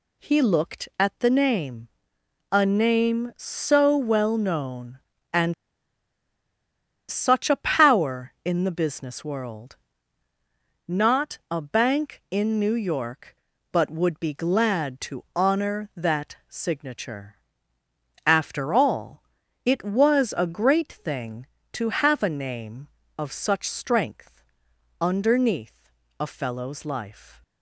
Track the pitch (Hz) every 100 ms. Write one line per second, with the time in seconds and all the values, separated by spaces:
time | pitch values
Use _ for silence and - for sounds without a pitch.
0 | _ _ - 294 240 165 165 - - -
1 | 196 _ 240 262 277 220 139 117 117 _
2 | _ _ _ _ _ 202 196 202 233 226
3 | 233 233 240 - - - - 285 285 294
4 | 233 214 214 226 202 165 135 123 120 131
5 | _ _ _ 170 170 170 _ _ _ _
6 | _ _ _ _ _ _ _ _ _ _
7 | - - - 254 - 269 - - 302 226
8 | 143 127 127 _ 180 175 190 170 156 -
9 | 127 - 151 139 127 110 123 - _ _
10 | _ _ _ _ _ _ _ _ - 185
11 | 220 262 302 - _ 170 147 220 240 285
12 | 294 - _ 196 214 220 208 233 196 147
13 | 117 127 - _ _ _ _ 175 156 160
14 | 175 156 160 143 170 196 226 185 143 127
15 | - 135 _ 170 190 196 202 208 208 -
16 | 165 151 147 - _ - - 151 139 123
17 | - 104 101 _ _ _ _ _ _ _
18 | _ _ 156 160 - - 139 202 277 131
19 | 110 147 _ _ _ _ - 262 208 214
20 | 294 285 240 - 175 170 233 320 311 -
21 | - 135 113 110 131 _ _ - 226 -
22 | 294 302 190 143 135 120 110 117 147 _
23 | _ - 143 - - 196 - - - 240
24 | 127 - - _ _ _ _ _ _ _
25 | 175 190 208 254 247 151 110 _ _ _
26 | _ _ 151 - 135 123 127 147 151 135
27 | 104 - - - _ _